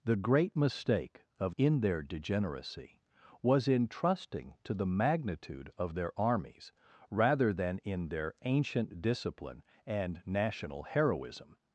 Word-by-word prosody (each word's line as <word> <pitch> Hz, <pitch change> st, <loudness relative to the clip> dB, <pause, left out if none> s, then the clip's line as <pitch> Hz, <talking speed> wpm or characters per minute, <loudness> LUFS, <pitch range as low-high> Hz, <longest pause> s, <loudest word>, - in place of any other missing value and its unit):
The 115 Hz, 0 st, +3 dB
great 135 Hz, -, +3 dB
mistake 145 Hz, -5 st, 0 dB
of 95 Hz, -2 st, -2 dB
in 145 Hz, 0 st, +5 dB
their 90 Hz, -7 st, +1 dB
degeneracy 80 Hz, 0 st, -5 dB, 0.4 s
was 130 Hz, +1 st, +4 dB
in 125 Hz, -4 st, +4 dB
trusting 180 Hz, +8 st, -2 dB
to 110 Hz, -, -3 dB
the 100 Hz, 0 st, -1 dB
magnitude 95 Hz, -, -1 dB
of 90 Hz, -2 st, -3 dB
their 90 Hz, -1 st, -3 dB
armies 115 Hz, +1 st, -1 dB, 0.4 s
rather 115 Hz, 0 st, +4 dB
than 90 Hz, 0 st, -2 dB
in 90 Hz, -5 st, -4 dB
their 80 Hz, -2 st, -4 dB
ancient 125 Hz, -8 st, 0 dB
discipline 120 Hz, +5 st, -3 dB, 0.2 s
and 90 Hz, -5 st, -3 dB
national 100 Hz, +3 st, -2 dB
heroism. -, -, -1 dB
105 Hz, 130 wpm, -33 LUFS, 90-130 Hz, 0.4 s, in